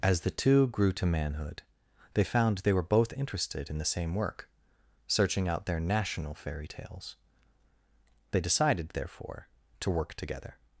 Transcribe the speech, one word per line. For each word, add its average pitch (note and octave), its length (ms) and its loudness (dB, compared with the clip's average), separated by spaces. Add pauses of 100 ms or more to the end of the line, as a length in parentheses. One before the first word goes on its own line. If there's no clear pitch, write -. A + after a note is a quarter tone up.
As F#2+ 180 4
the F#2 100 -2
two C3+ 360 4
grew G2+ 260 4
to - 120 -2
manhood, D2+ 560 -2 (540)
they G#2 80 4
found A2+ 360 2
they G2+ 140 2
were F#2 80 4
both A2 320 2
interested - 560 -6
in D2+ 80 -4
the D#2 80 -4
same E2+ 300 -2
work, G2 340 -6 (580)
searching F#2+ 400 2
out E2+ 180 -2
their E2+ 140 -2
national E2+ 540 -2
fairy D2 340 -10
tales. - 500 -14 (1120)
They F#2+ 100 4
decided, F2+ 480 2
therefore, - 580 -8 (340)
to F#2+ 100 0
work E2 240 -2
together. - 420 -10 (240)